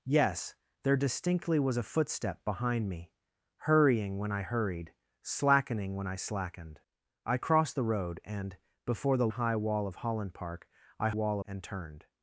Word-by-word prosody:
Yes, 135 - +2 0.3
there 140 0 +5
distinctly 165 +5 +1
was 135 -3 +1
a 120 - +1
footstep 110 - -1
behind 115 +1 -1
me, 85 -2 -9 0.4
hurrying 130 -11 +5
when 105 +1 -3
I 100 -1 -1
hurried, 95 -6 -3 0.3
slackening 130 -9 +3
when 100 -1 -4
I 95 - -3
slackened. 90 -5 -6 0.4
I 120 - +2
crossed 155 +1 +3
the 130 - +1
road, 95 -7 -1
and, 100 -2 -6 0.3
before 130 +3 +1
the 120 -2 +3
high 115 +1 0
wall 105 -1 0
of 95 - -7
Holland 110 -5 -3
Park 85 -1 -9 0.3
I 110 0 +2
wall 105 -1 0
and 100 -2 -9
turned. 80 -6 -9
105 Hz, 155 wpm, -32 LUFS, 95-125 Hz, 0.4 s, there